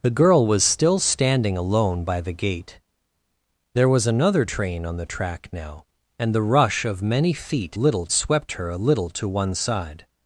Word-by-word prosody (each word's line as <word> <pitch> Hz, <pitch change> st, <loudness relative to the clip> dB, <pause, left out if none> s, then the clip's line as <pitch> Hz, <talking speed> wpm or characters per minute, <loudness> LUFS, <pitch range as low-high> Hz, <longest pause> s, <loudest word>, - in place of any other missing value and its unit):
The 125 Hz, -, +1 dB
girl 155 Hz, 0 st, +5 dB
was 105 Hz, -3 st, +3 dB
still 160 Hz, -, +4 dB
standing 130 Hz, -, +1 dB
alone 90 Hz, 0 st, -1 dB
by 90 Hz, -1 st, -3 dB
the 90 Hz, +1 st, -7 dB
gate. 90 Hz, 0 st, -6 dB, 1.0 s
There 125 Hz, +1 st, +4 dB
was 130 Hz, -3 st, +3 dB
another 145 Hz, -, +2 dB
train 90 Hz, -7 st, -5 dB
on 85 Hz, 0 st, -7 dB
the 85 Hz, -1 st, -8 dB
track 90 Hz, -2 st, -8 dB
now, 80 Hz, -3 st, -13 dB, 0.3 s
and 115 Hz, -1 st, -2 dB
the 110 Hz, -1 st, 0 dB
rush 140 Hz, -1 st, +3 dB
of 100 Hz, -4 st, -5 dB
many 135 Hz, +11 st, +1 dB
feet 130 Hz, -, -6 dB
little 125 Hz, -, +1 dB
swept 150 Hz, 0 st, +1 dB
her 85 Hz, -2 st, -7 dB
a 90 Hz, +3 st, -7 dB
little 115 Hz, -, +1 dB
to 100 Hz, +4 st, -5 dB
one 95 Hz, -1 st, -3 dB
side. 85 Hz, -6 st, -4 dB
105 Hz, 180 wpm, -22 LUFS, 90-130 Hz, 1.0 s, girl